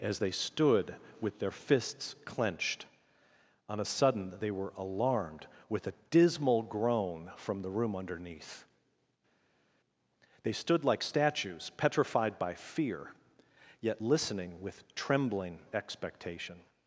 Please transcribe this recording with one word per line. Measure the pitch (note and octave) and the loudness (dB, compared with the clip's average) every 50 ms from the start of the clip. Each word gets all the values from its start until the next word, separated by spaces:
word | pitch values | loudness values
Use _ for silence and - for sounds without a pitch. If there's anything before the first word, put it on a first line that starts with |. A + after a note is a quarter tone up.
As | G#2+ G#2+ G2+ - | -2 -2 -2 0
they | G#2 F#2+ | 0 -2
stood | F2+ - - - - - D#3 C#3+ A#2+ G2+ F2 - F2 - - - - - | 0 -4 -6 -6 0 4 6 6 6 6 4 0 -10 -14 -16 -20 -10 -4
with | A2+ G#2 - - | -4 -4 -2 -2
their | G#2+ G2 | -4 -4
fists | - - - - D3 B2 - - - - - - - - - | -4 -6 2 2 4 4 4 -4 -8 -10 -12 -12 -12 -12 -14
clenched, | - - - A#2 G2+ E2 D#2 - - - - - - _ _ _ _ _ _ _ _ _ _ _ _ _ _ _ - | -8 -2 0 0 0 0 0 -4 -4 -4 -6 -10 -18 _ _ _ _ _ _ _ _ _ _ _ _ _ _ _ -6
on | G#2+ G#2 | -4 -2
a | G#2 | -2
sudden | - - - C#3 C3+ B2+ G#2 F#2 F#2 F#2 G2 | -2 2 4 4 4 4 2 -6 -6 -6 -4
they | G#2+ G#2 | -4 -2
were | G2+ F#2 G2 F#2 - | -2 -2 -4 -6 -6
alarmed | F#2+ F#2+ F#2+ F#2+ G2 A#2 C3 B2+ A2 F2+ D#2+ D#2 D#2 - - - - - _ | -6 -6 -4 0 0 2 2 2 2 0 -2 -8 -14 -16 -18 -20 -20 -6 _
with | A2 G2+ - | -4 -2 -2
a | G2 - _ _ _ | -4 -8 _ _ _
dismal | - E3 E3+ E3+ - C#3+ D3 C3 A#2+ A2+ A2+ | 6 8 8 6 4 2 4 4 4 4 2
groan | G2 - G#2 A2 A#2+ A#2+ A2 G2 F2+ E2+ D#2+ E2 F2+ - | -2 -2 0 2 2 2 2 2 0 -4 -6 -10 -12 -14
from | - - - G2+ G2 | -8 -4 -4 -4 -2
the | F#2+ F#2+ | -4 -2
room | F#2+ A2 A#2 A2 G2+ | 0 0 0 0 -2
underneath. | F#2+ F#2+ F2 F2+ E2+ F2 F2 E2 D#2 - - - - - _ _ _ _ _ _ _ _ _ _ _ _ _ _ _ _ _ _ _ _ _ _ _ _ _ _ _ _ _ _ _ _ _ _ _ | -4 -6 -6 -8 -8 -8 -10 -12 -12 -14 -16 -16 -18 -20 _ _ _ _ _ _ _ _ _ _ _ _ _ _ _ _ _ _ _ _ _ _ _ _ _ _ _ _ _ _ _ _ _ _ _
They | - A#2 | -4 -4
stood | G#2+ - - - E3+ D#3+ C#3 | -4 -2 0 2 2 4 4
like | C3+ A2 - | 4 2 2
statues | - - - D3+ D3 D3+ D3 - - G2 F2 D#2+ - - - | 0 -2 2 4 4 4 2 0 -6 -6 -8 -10 -12 -14 -4
petrified | - - D3 - D#3 C3+ - - B2 A2+ A2 G2+ | 2 2 2 4 4 2 4 2 2 2 2 0
by | - F#2 F2 E2+ | -2 -4 -4 -4
fear, | - - - - - D#3 B2 F2+ D2 D#2 - - _ _ _ _ _ _ _ _ _ - - - _ | -8 -12 -8 -4 -2 -2 -2 -2 -6 -10 -14 -18 _ _ _ _ _ _ _ _ _ -20 -20 -16 _
yet | - A2+ G#2+ - | -2 -2 -2 0
listening | A2 A#2 D3 D#3+ - - G#2+ G2 F2+ F2+ F2 F2 | 2 2 2 2 2 -2 -4 -4 -6 -8 -10 -10
with | F#2+ G2 - - - _ _ | -10 -10 -10 -12 -20 _ _
trembling | - - - C#3+ C#3 C#3 B2 G#2 G2 F#2 F2 E2+ D#2+ D#2 - - | -10 0 2 2 2 4 2 0 -2 -4 -6 -10 -12 -12 -4 -4
expectation. | G#2 - - - - - F2 - - - F2+ E2+ E2 - - F2 F2 - _ _ _ _ | -4 -4 -4 -10 -8 -8 -8 -8 -8 -10 -10 -8 -8 -10 -12 -12 -16 -20 _ _ _ _